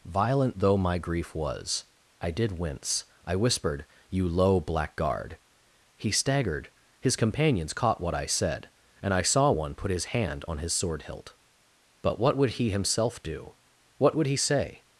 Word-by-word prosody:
"Violent 120 Hz, +4 st, +1 dB
though 100 Hz, +1 st, +4 dB
my 90 Hz, -2 st, +1 dB
grief 85 Hz, 0 st, -5 dB
was, -, -, -3 dB, 0.4 s
I 85 Hz, -, -3 dB
did 105 Hz, 0 st, -2 dB
wince. 85 Hz, -5 st, -2 dB, 0.2 s
I 85 Hz, -, -3 dB
whispered: 95 Hz, -, +1 dB, 0.2 s
"'You 95 Hz, -1 st, 0 dB
low 95 Hz, +2 st, +4 dB
blackguard!' 80 Hz, -3 st, -3 dB, 0.6 s
"He 110 Hz, -, -3 dB
staggered. 110 Hz, -, +1 dB, 0.3 s
His 130 Hz, -, +3 dB
companions 115 Hz, -, +1 dB
caught -, -, +1 dB
what -, -, -2 dB
I -, -, -3 dB
said; -, -, 0 dB, 0.3 s
and 100 Hz, -, +1 dB
I 90 Hz, -, +3 dB
saw 135 Hz, +11 st, +5 dB
one 75 Hz, -, -1 dB
put 95 Hz, +2 st, -5 dB
his 90 Hz, +3 st, -3 dB
hand 80 Hz, -12 st, -2 dB
on 85 Hz, -3 st, -7 dB
his 85 Hz, +2 st, -1 dB
sword 80 Hz, -6 st, -1 dB
hilt. -, -, -14 dB, 0.7 s
But -, -, 0 dB
what 135 Hz, +5 st, +3 dB
would 135 Hz, -4 st, +3 dB
he 115 Hz, -2 st, -1 dB
himself 100 Hz, -2 st, 0 dB
do? -, -, -10 dB, 0.4 s
What -, -, +5 dB
would 160 Hz, -, +2 dB
he 140 Hz, +1 st, +1 dB
say? 140 Hz, +1 st, +1 dB
95 Hz, 170 wpm, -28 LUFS, 85-120 Hz, 0.7 s, saw